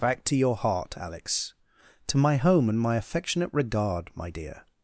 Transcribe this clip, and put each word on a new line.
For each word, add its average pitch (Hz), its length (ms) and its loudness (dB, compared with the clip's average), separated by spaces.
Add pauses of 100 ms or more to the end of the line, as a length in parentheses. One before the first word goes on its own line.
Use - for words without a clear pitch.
Back 123 240 0
to 147 100 2
your 127 220 4
heart, 95 400 -2
Alex?"" - 560 -8 (540)
To - 100 0
my 143 200 4
home 147 320 4
and 110 120 0
my 117 140 0
affectionate 170 580 -2
regard, 107 640 -2
my 85 160 -8
dear. 76 340 -12 (200)